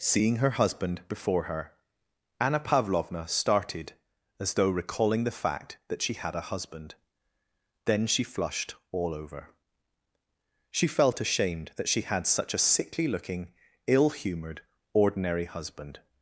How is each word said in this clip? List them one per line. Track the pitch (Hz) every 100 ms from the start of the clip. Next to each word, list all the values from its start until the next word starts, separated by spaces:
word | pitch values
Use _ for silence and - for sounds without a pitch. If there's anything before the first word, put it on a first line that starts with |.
Seeing | - 104 110 117
her | 135
husband | 123 104 - 90 87 -
before | 104 - 92
her, | 82 80 76 _ _ _ _ _ _ _
Anna | 127 151
Pavlovna | 147 139 104 90 - 87 82
started | - - 104 90 82 76 - _ _ _ _
as | 98
though | - 98
recalling | 90 - - 110 113
the | 117 -
fact | - 71 - - _
that | -
she | -
had | - 85 82
a | -
husband; | 95 - 80 80 - _ _ _ _ _ _ _ _ -
then | 107 110
she | -
flushed | 117 - 82 - - - _
all | 92 87
over: | 78 76 71 - _ _ _ _ _ _ _ _ _ _ _ _
she | - 165
felt | - 139 -
ashamed | 110 - 95 82 78 -
that | -
she | 117
had | - 95 87
such | - -
a | 101
sickly | - - - - 160
looking, | 95 - 90 87 _ _ _ -
ill | 131 151
humoured, | - 98 85 80 80 _ _ _
ordinary | 107 101 98 92 87 87
husband. | 85 78 - 73 - _ _